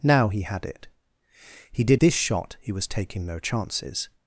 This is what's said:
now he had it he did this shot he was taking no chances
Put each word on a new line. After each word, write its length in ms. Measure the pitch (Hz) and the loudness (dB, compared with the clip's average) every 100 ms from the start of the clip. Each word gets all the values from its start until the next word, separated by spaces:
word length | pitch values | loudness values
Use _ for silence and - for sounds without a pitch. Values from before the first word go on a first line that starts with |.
now 260 | 147 143 110 | 4 4 4
he 120 | 104 | 0
had 240 | 90 95 | -4 -8
it 220 | - - - _ _ _ _ _ - - - | -8 -12 -20 _ _ _ _ _ -20 -20 -10
he 120 | - | -2
did 160 | 120 135 | 4 6
this 140 | 165 | 6
shot 420 | - - 92 - - | 4 -2 -2 -4 -12
he 100 | - | -8
was 160 | 98 - | -6 -4
taking 400 | 110 95 92 87 | -4 -4 -6 -6
no 140 | 82 | -6
chances 680 | - 117 - - - - - _ | -4 -4 -4 -8 -8 -10 -10 _